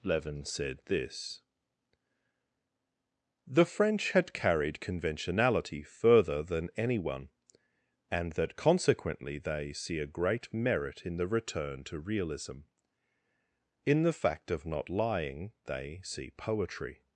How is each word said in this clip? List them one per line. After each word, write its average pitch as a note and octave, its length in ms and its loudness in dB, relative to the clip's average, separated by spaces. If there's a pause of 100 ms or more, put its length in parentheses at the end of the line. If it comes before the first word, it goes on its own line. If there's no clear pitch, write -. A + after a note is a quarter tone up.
Levin D#2 420 -2
said C2+ 400 -6
this - 560 -4 (2000)
the C#3+ 180 6
French G#3+ 460 2
had F3+ 200 4
carried D#2 480 2
conventionality F2 1040 0
further F2+ 580 6
than E2+ 360 -2
anyone, E2 500 -2 (840)
and E2+ 240 -2
that E2 220 -2
consequently E2 840 2
they D2+ 340 -4
see - 260 -6
a D2+ 60 -2
great F2 480 -2
merit G#2 520 -2
in E2+ 120 -4
the F2+ 100 0
return C#2+ 560 -2
to D#2+ 160 -8
realism. D#2 600 -4 (1300)
In D3 180 4
the E3+ 100 4
fact - 380 -2
of D#2+ 140 -2
not D#2 240 -2
lying F#2 600 -2 (140)
they C#2+ 360 -6
see C2+ 360 -10
poetry. F#2 640 -4 (140)